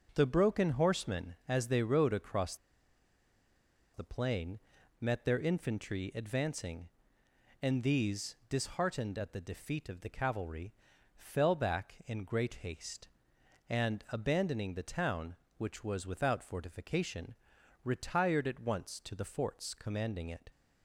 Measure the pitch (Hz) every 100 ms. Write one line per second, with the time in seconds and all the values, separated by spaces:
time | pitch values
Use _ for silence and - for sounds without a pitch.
0 | - - 135 156 208 214 180 123 170 185
1 | - 90 87 85 - 127 117 127 113 147
2 | 143 104 - 104 90 - _ _ _ _
3 | _ _ _ _ _ _ _ _ _ -
4 | 90 - 127 107 85 104 _ - - _
5 | 117 120 - 156 156 180 - 107 - 98
6 | 95 117 110 120 151 147 92 82 87 _
7 | _ _ _ _ _ - 135 131 127 143
8 | 107 101 - - - 135 - - 180 -
9 | 107 98 101 101 87 90 - 151 - 90
10 | 107 - 135 110 85 80 95 - - -
11 | _ - - 143 151 175 110 85 - -
12 | - 110 92 113 120 - 87 80 - -
13 | - _ _ _ _ - _ 120 117 104
14 | - 113 110 165 196 120 98 90 - -
15 | 170 87 82 87 _ _ 107 - 107 98
16 | 95 92 139 107 - 92 85 - - 160
17 | 175 87 - 113 _ - - _ 120 123
18 | - 175 180 156 131 123 117 101 - -
19 | - 95 - - 131 - - - - 104
20 | 110 92 82 85 - _ _ _